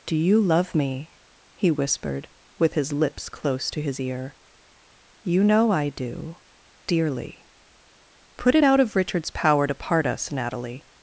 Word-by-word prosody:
"Do 160 - -2
you 185 +8 +4
love 180 -1 +2
me?" 140 0 -3 0.3
he 180 - +2
whispered, 140 - -2 0.3
with 165 -1 +2
his 150 -1 -1
lips 145 0 -2
close 135 -2 -3
to 150 - -5
his 140 -3 -4
ear. 130 +1 -6 0.9
"You 180 +3 +2
know 215 +2 +5
I 150 -7 +1
do, 140 +5 -9 0.5
dearly." 155 -7 -2 0.9
"Put 250 +2 +3
it 310 -2 +7
out 270 -1 +6
of 245 -6 +2
Richard's 180 -3 -1
power 150 -3 +3
to 140 - -3
part 160 +1 0
us, 125 - -3
Natalie." 125 0 -6
155 Hz, 150 wpm, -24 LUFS, 135-180 Hz, 0.9 s, it